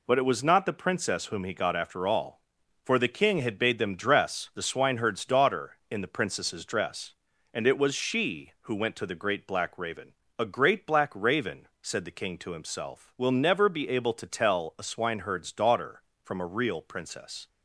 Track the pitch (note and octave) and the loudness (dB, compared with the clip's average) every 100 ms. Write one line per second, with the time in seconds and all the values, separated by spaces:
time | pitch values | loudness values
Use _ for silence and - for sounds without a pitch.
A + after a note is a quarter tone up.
0 | - C3 C3 A2+ C#3+ F#3 F#3+ - F3+ F3+ | 2 2 4 2 4 4 4 -2 -2 0
1 | - F2 - G#2 F#2 F2+ F#2 F2 E2 F2+ | -2 -2 -2 -4 -4 0 0 0 -4 -2
2 | F#2 G#2+ C2+ - _ _ _ _ - B2+ | 0 0 -2 -14 _ _ _ _ 2 2
3 | A#2+ - G#3+ F#3 B2 G2+ B2 A#2 G#2+ F#2 | 2 2 2 4 -2 2 0 2 -2 -2
4 | A2+ C#3 E2 - - - - B2+ C3+ A#2+ | 4 4 4 -6 -10 -6 -4 0 0 2
5 | A#2 F#2 - C3 C3+ F2 C#2 - _ G#2+ | 0 -2 0 4 4 0 -10 -18 _ -6
6 | F#2 - G#2 - F2+ E2+ - A2 E2+ - | -6 -2 -2 -2 -6 -8 -4 -2 -2 -6
7 | - _ _ _ _ A#2 A#2 C3+ C#3+ C#3 | -14 _ _ _ _ 2 2 4 2 0
8 | - A3+ F#3 D#2 - _ - G#2 A2 - | -2 -2 -2 -6 -14 _ -6 -2 -2 -2
9 | F#2+ F2 G2+ G2+ - F#2 E2+ - E2+ D#2+ | -8 -4 -4 -4 -2 -2 -2 -4 -8 -8
10 | - _ _ - A2 G#2 D3 G3+ - D#3 | -14 _ _ -6 -6 2 2 2 2 2
11 | C#3+ G2+ A2 D3+ G2 C#2+ _ _ - G#2+ | 2 0 0 2 -2 -10 _ _ -6 -4
12 | F2 - G2+ E2+ - E2 D2 - C#2+ B1+ | -6 -8 -8 -6 -10 -10 -10 -8 -10 -12
13 | - - B2+ B2+ D3+ F#3 G#3 D#3 C3 B2+ | -20 -2 2 4 4 4 2 2 -2 0
14 | A#2+ A2+ - - A2 F#2 D#2+ - G2+ - | 0 -2 -8 2 2 2 -2 -10 -12 -2
15 | A2+ G#2+ F#2 F2+ D#2+ - A2 A2 D#2+ - | -2 -2 -4 -6 -6 2 4 4 0 -14
16 | _ _ - F#2+ F2 G2+ A#2+ E2 _ F#2+ | _ _ -8 -6 -4 -2 -2 -2 _ -12
17 | D#2 - B1+ - - _ | -12 -14 -14 -16 -16 _